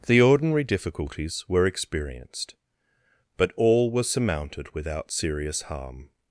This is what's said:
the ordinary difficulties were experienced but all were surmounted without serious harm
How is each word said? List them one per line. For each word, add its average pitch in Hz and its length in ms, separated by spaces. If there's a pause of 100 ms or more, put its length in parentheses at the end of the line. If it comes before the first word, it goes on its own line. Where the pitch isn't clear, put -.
the 120 140
ordinary 143 420
difficulties 80 840
were 90 180
experienced 73 880 (840)
but - 200
all 117 340
were 120 120
surmounted 78 720
without 78 380
serious 73 520
harm 67 480 (180)